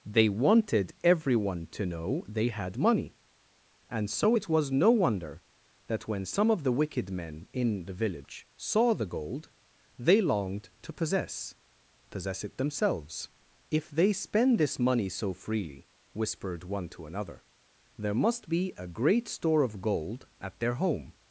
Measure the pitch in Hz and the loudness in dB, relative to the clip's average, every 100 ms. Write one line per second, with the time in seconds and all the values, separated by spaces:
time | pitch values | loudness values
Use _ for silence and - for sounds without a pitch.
0 | - 110 110 101 143 226 214 110 92 - | 2 4 4 4 6 6 6 0 0 0
1 | 170 175 143 120 101 90 82 - 95 82 | 2 4 4 2 2 -2 -6 -4 -4 -2
2 | 85 151 - 107 117 110 92 101 196 208 | -2 -4 -4 -2 -2 -2 -6 0 2 2
3 | 78 _ _ _ _ _ _ _ _ 113 | -2 _ _ _ _ _ _ _ _ -4
4 | 104 - 208 240 - 160 143 135 196 240 | -2 0 2 2 2 0 2 4 4 4
5 | 160 101 80 80 _ _ _ _ - 113 | 2 0 -4 -12 _ _ _ _ -4 -4
6 | - 101 95 - 220 208 135 123 151 - | -2 -4 -2 0 2 2 0 0 0 -2
7 | 95 90 82 78 87 127 120 101 90 92 | -4 -6 -6 -10 -8 -2 0 -2 -6 -4
8 | 110 78 71 - - _ - 214 240 175 | -4 -4 -12 -18 -18 _ -2 2 2 0
9 | 95 82 76 131 - _ _ _ _ - | -2 -4 -6 -8 -10 _ _ _ _ -2
10 | 123 214 180 104 95 101 - _ - - | 4 4 4 2 0 -4 -8 _ -14 -6
11 | 156 180 92 - - - _ _ _ _ | -2 -2 -2 -10 -12 -16 _ _ _ _
12 | _ 98 92 92 104 - 143 - 208 95 | _ -6 -4 -6 -8 -4 -4 0 0 0
13 | 76 - - _ _ _ _ 151 - 143 | -6 -12 -14 _ _ _ _ -4 -2 2
14 | 196 196 - 208 262 214 151 - 123 123 | 2 2 -2 2 4 4 2 2 2 2
15 | 95 - 101 90 - 110 85 69 - _ | 0 -2 -4 -4 -2 -2 -2 -10 -20 _
16 | _ 104 110 - 95 87 87 101 87 - | _ -4 -4 -4 -6 -6 -4 -4 -6 -10
17 | 78 92 92 69 _ _ _ _ _ - | -8 -6 -8 -10 _ _ _ _ _ -6
18 | 104 104 202 233 - 170 190 - 90 87 | -2 2 2 0 -2 -2 -2 -6 -10 0
19 | 135 233 233 - 160 156 127 107 104 95 | 2 2 0 -4 2 2 2 -2 -2 -2
20 | 82 127 - _ 98 _ 117 123 175 101 | -2 -8 -12 _ -12 _ -4 0 -2 -2
21 | 67 _ _ | -6 _ _